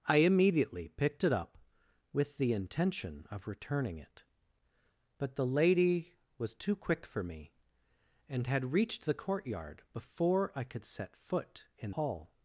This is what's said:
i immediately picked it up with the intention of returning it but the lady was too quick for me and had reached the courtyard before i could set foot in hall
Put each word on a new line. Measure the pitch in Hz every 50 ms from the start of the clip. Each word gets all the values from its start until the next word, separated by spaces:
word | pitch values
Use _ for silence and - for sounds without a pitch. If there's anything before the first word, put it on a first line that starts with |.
| _
i | - 151
immediately | 151 160 180 190 185 185 196 175 156 117 - - 90 82
picked | - _ - 143 151 151 _ -
it | 165
up | 127 92 - - _ - - _ _ _ _ _ _ _ _ _
with | - 139 143 - - -
the | 139 120 117
intention | 101 95 90 - 156 175 190 180 - - 90 76 73 - -
of | - 101 -
returning | 110 98 _ - - 143 143 135 107 82 78
it | - _ _ - _ _ _ _ _ _ _ _ _ _ _ _ _ _ _ _ _ _ _ _
but | 143 131 131
the | - 131
lady | 127 131 147 160 175 185 175 180 180 175 175 160 - _ _ _ _ _ _
was | 120 107 -
too | _ - 202 208
quick | 196 - - 165 - -
for | - - 107
me | 92 87 80 78 76 - _ _ _ _ _ _ _ _ _ _ _ _ _ _ _
and | - 139 123 123
had | 123 135 135 131 127 139
reached | 190 226 226 - - -
the | 156 147
courtyard | - - - 196 190 - 127 104 87 80 76 76 - - _ _
before | 117 - - - - 170 175 185 190 196 - -
i | 139 127
could | - - 117 -
set | - - - 101 - _
foot | _ _ - 185 165 - _ _ - - _ _
in | _ - 104 95
hall | - 151 139 101 80 80 - _ _